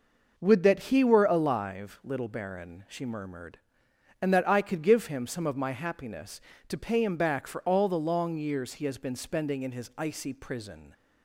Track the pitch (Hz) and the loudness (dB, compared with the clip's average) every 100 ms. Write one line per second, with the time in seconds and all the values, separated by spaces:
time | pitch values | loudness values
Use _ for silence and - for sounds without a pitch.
0 | _ _ _ _ 175 214 196 190 - 269 | _ _ _ _ 4 6 6 4 2 4
1 | 254 226 202 175 151 113 101 95 101 - | 8 6 6 4 2 0 -2 -8 -14 -16
2 | 117 135 117 110 98 92 87 87 98 - | -8 -6 -6 -8 -10 -10 -12 -16 -18 -10
3 | 131 110 95 87 85 - _ _ _ _ | -8 -8 -10 -12 -14 -18 _ _ _ _
4 | _ _ 190 185 180 202 202 175 156 233 | _ _ 2 4 4 2 2 -2 4 4
5 | - 139 120 180 156 131 135 123 170 - | 4 -6 -6 -4 -4 -2 -4 -4 -8 -8
6 | 127 85 95 - - - _ 170 - 233 | -12 -12 -14 -18 -20 -20 _ -10 0 0
7 | 220 165 165 135 - - - 190 202 175 | 2 2 0 0 -4 -6 2 2 4 0
8 | 156 170 170 160 151 143 127 - 143 123 | 0 0 0 -2 -2 -2 -4 -6 -6 -4
9 | 139 123 - 165 151 139 131 123 117 - | -8 -8 -4 -4 -2 -4 -4 -6 -10 -6
10 | 160 - 143 131 - 123 104 78 73 - | -6 -6 -10 -10 -8 -8 -8 -16 -20 -20
11 | _ _ | _ _